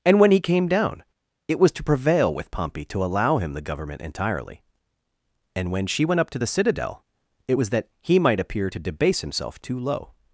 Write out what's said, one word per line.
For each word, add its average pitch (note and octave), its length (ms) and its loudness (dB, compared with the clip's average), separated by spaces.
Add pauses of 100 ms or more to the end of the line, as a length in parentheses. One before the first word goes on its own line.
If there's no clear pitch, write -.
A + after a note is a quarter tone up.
And G3 140 6
when G#3 120 8
he G3 80 6
came F3+ 280 0
down, F3+ 360 -2 (440)
it D#3 120 -2
was F#3 140 6
to D3+ 100 -10
prevail C#3 500 2
with - 180 -8
Pompey D2+ 340 -6
to F#2+ 180 -4
allow G#2 340 0
him E2 160 -2
the D2+ 80 -8
government D2 400 -8
entirely; D#2+ 640 -6 (920)
and F2+ 160 -2
when F#2+ 140 0
she D3 200 -2
went E3+ 140 0
up D#3+ 120 -2
to B2 80 -8
the A#2+ 80 -2
citadel, F3+ 580 -2 (440)
it B2+ 100 2
was A#2+ 140 -2
that A2+ 180 -2 (140)
he F#3 180 2
might A#2+ 200 2
appear F#2+ 300 -4
to F2+ 120 -6
debase F#2 420 -2
himself C#2+ 400 -8
too B2+ 180 -8
low. C3 360 -8 (200)